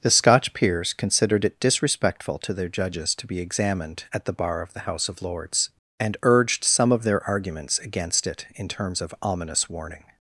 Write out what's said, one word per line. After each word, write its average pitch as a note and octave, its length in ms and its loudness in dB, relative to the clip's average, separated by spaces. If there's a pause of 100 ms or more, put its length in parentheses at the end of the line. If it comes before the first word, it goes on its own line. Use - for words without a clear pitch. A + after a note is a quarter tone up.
The B2 80 2
Scotch - 460 6
peers F2+ 380 0
considered G#2 520 2
it - 140 -2
disrespectful - 800 0
to - 160 -6
their F2+ 140 -4
judges F2 440 -4
to - 140 -8
be F2+ 120 -4
examined F2 720 -2
at - 140 -6
the G2 80 -2
Bar E2+ 300 -2
of F2 100 -14
the - 140 -10
House E2 200 -4
of - 140 -10
Lords, F2 480 -4 (300)
and A2 240 -2
urged A#2+ 400 4
some B2 280 4
of A#2 120 2
their G#2 260 2
arguments F#2 480 -4
against F#2 480 -4
it - 300 -8
in G2 120 -8
terms F#2 320 -4
of E2 220 -8
ominous F2 480 -2
warning. D#2+ 340 -10 (220)